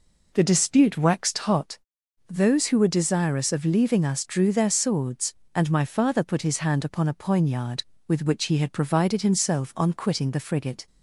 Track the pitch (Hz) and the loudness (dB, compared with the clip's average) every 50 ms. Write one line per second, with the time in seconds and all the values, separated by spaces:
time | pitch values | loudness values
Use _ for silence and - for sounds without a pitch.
0 | _ _ _ _ _ _ _ - 175 180 185 - - - - 269 285 220 - 156 | _ _ _ _ _ _ _ 2 4 4 4 2 2 2 4 4 4 6 4 4
1 | 147 165 185 - - - - - - 214 208 151 - _ - _ _ _ _ _ | 2 2 2 2 -2 -6 -6 -4 -2 0 0 0 -2 _ -16 _ _ _ _ _
2 | _ _ _ _ _ - 175 180 190 220 269 302 - - 262 226 208 190 165 180 | _ _ _ _ _ -10 -2 0 2 2 2 2 2 2 2 4 4 4 2 0
3 | 170 - 185 175 175 160 139 135 135 - 170 151 147 160 165 214 247 233 240 202 | 0 0 0 0 0 0 0 -2 -2 -2 -4 -2 0 0 2 2 2 2 2 0
4 | 156 139 135 - - - - 185 185 202 196 226 220 208 - - - 262 214 156 | 0 0 -2 -4 -8 -6 0 0 2 2 2 2 0 0 0 0 0 0 0 0
5 | 131 127 123 _ - - - - - - _ 175 170 151 156 151 143 - - - | -2 -4 -6 _ -8 -8 -8 -12 -20 -6 _ -2 0 2 2 0 0 -2 -2 -2
6 | 233 262 269 220 170 - 180 156 - 160 143 - 160 160 147 143 143 147 - - | 0 0 0 -2 -2 -2 -4 -2 -2 -2 -4 -2 -2 0 0 0 -2 -4 -4 -2
7 | 160 151 147 _ - 190 196 185 165 143 127 123 123 120 120 - - - - _ | -2 -2 -4 _ -4 -2 0 2 2 0 0 -2 -4 -6 -8 -8 -10 -14 -20 _
8 | _ - 170 151 156 151 147 - - - 165 147 151 143 - - 151 143 165 160 | _ -4 -4 -2 0 -2 -2 -2 0 -2 0 0 0 -2 -2 -4 -2 0 0 0
9 | 175 185 226 196 - 202 190 - - - 170 143 131 - - - 165 170 170 - | 2 0 0 0 2 0 0 0 0 -2 -2 -2 -4 -6 -4 -2 -2 -2 -2 -2
10 | - - 160 - 143 135 131 151 - - 170 147 - 131 123 - - _ _ _ | -4 -4 -2 -2 -2 -2 -4 -4 -6 -4 -6 -4 -4 -6 -10 -10 -16 _ _ _